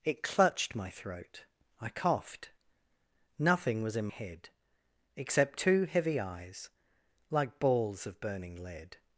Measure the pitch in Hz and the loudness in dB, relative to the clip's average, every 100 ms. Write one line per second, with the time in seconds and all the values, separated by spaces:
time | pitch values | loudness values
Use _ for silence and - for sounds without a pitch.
0 | - 147 - - 185 - - 110 95 - | -2 -4 -2 4 4 4 -4 -4 -8 -10
1 | 101 90 - - - _ _ _ 110 - | -10 -10 -12 -18 -20 _ _ _ -10 0
2 | 175 120 - - - _ _ _ _ _ | 2 2 -2 -16 -18 _ _ _ _ _
3 | _ _ _ - 156 175 - 110 110 110 | _ _ _ 0 2 4 2 0 -2 -2
4 | 104 - 98 82 - _ _ _ _ _ | -4 -6 -12 -12 -18 _ _ _ _ _
5 | _ - 135 - 143 - 190 190 180 180 | _ -12 0 2 2 2 4 4 4 0
6 | 160 143 95 87 90 95 - _ _ _ | 2 -2 -2 -6 -12 -14 -16 _ _ _
7 | _ _ _ 151 139 _ 139 123 107 98 | _ _ _ 0 0 _ 4 4 2 -4
8 | 104 95 107 98 90 87 90 82 82 - | -10 -6 -4 -4 -6 -10 -10 -12 -14 -20
9 | _ | _